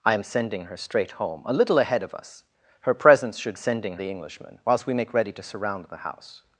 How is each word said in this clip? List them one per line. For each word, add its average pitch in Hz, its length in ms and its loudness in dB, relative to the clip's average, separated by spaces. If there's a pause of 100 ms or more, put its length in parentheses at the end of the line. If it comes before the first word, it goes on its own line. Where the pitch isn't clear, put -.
"I 113 120 4
am 101 80 -4
sending 107 420 -4
her 90 120 -12
straight - 340 -2
home, 82 340 -6
a 123 80 -2
little 208 240 4
ahead 120 240 2
of - 140 -10
us. - 280 -16 (380)
Her 127 140 2
presence 131 420 6
should 104 220 -6
sending 107 420 -4
the 95 140 -6
Englishman - 520 -14
whilst 120 220 2
we 131 80 -2
make 120 200 -2
ready 107 200 0
to - 100 -14
surround 98 440 -6
the 82 100 -16
house. - 460 -12 (160)